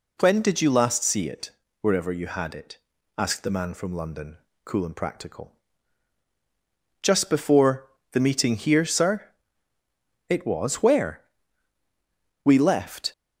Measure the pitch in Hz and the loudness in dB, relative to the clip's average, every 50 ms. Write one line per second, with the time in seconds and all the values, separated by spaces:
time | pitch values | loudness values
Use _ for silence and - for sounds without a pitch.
0 | _ _ _ - - 180 196 220 214 208 175 - 160 151 127 123 120 120 - - | _ _ _ 2 2 4 4 4 2 0 0 2 0 2 4 4 2 2 0 -2
1 | - - - 107 87 69 60 - - - _ _ _ _ _ _ - 107 95 90 | -4 -2 -2 -2 -4 -4 -8 -10 -14 -18 _ _ _ _ _ _ 0 0 0 0
2 | 85 92 90 87 87 90 - 95 85 80 78 78 - _ - _ _ _ _ _ | -2 -4 -6 -6 -8 -8 -8 -8 -8 -8 -10 -14 -18 _ -20 _ _ _ _ _
3 | _ _ _ - 104 90 - - - 101 98 92 90 87 87 - - 92 90 85 | _ _ _ -4 -4 -4 -4 -6 -6 -6 -4 -4 -4 -6 -8 -10 -10 -8 -6 -6
4 | 80 80 78 76 73 76 80 _ _ _ _ _ _ - - 104 90 82 80 - | -8 -8 -10 -12 -12 -14 -16 _ _ _ _ _ _ -6 -4 -4 -4 -4 -6 -8
5 | 90 82 - - - 80 - - 78 - _ _ _ _ _ _ _ _ _ _ | -8 -8 -8 -12 -18 -16 -16 -18 -20 -20 _ _ _ _ _ _ _ _ _ _
6 | _ _ _ _ _ _ _ _ _ _ _ _ _ _ _ _ _ _ _ _ | _ _ _ _ _ _ _ _ _ _ _ _ _ _ _ _ _ _ _ _
7 | - - 196 - - - 160 147 - - 147 143 135 131 131 131 - _ _ _ | 0 2 2 2 2 -2 -2 -2 2 4 6 6 6 6 2 0 -10 _ _ _
8 | _ _ - 127 131 139 135 - - 120 113 104 - 156 151 156 165 156 - - | _ _ -2 0 0 2 0 0 0 -2 -2 -2 0 2 2 2 2 0 0 0
9 | 165 185 214 202 - _ _ _ _ _ _ _ _ _ _ _ _ _ _ _ | 0 0 0 -4 -10 _ _ _ _ _ _ _ _ _ _ _ _ _ _ _
10 | _ _ _ _ _ _ 180 175 - 117 92 76 95 131 - - - 220 294 - | _ _ _ _ _ _ -2 -2 0 -4 -4 -2 -2 -4 -2 2 4 4 4 4
11 | 117 80 78 - _ _ _ _ _ _ _ _ _ _ _ _ _ _ _ _ | 0 -4 -8 -12 _ _ _ _ _ _ _ _ _ _ _ _ _ _ _ _
12 | _ _ _ _ _ _ _ _ _ 139 139 131 143 185 170 98 95 - - - | _ _ _ _ _ _ _ _ _ 4 4 6 4 2 2 0 -4 -10 -16 -12
13 | - - - _ _ _ _ _ | -12 -12 -12 _ _ _ _ _